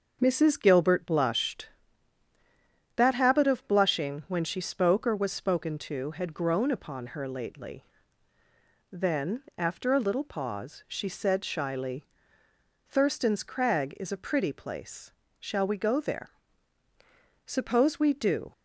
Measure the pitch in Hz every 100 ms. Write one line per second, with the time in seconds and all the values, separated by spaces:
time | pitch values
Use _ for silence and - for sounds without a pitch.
0 | _ _ 254 - 302 - 202 180 165 185
1 | - 156 127 113 - - - _ _ _
2 | _ _ _ _ _ _ _ _ _ -
3 | 247 240 254 269 277 247 _ 202 196 -
4 | 143 143 - 180 165 185 - - 180 202
5 | 240 208 196 - - 175 160 151 - 139
6 | 139 160 180 156 170 170 269 262 - 131
7 | 123 151 135 131 117 143 - - _ _
8 | _ _ _ _ _ _ _ _ _ 175
9 | 185 151 143 240 - - 175 - 247 277
10 | 202 247 294 - 131 101 127 - _ -
11 | 196 - 202 190 - - 139 135 131 131
12 | _ _ _ _ _ _ _ _ _ 277
13 | 277 - 233 208 - - 254 165 139 -
14 | 190 196 - 285 180 - 139 82 - -
15 | - _ _ _ - 202 190 202 214 269
16 | 277 - - _ _ _ _ _ _ _
17 | _ _ _ _ - - - 240 294 -
18 | 302 285 214 131 - _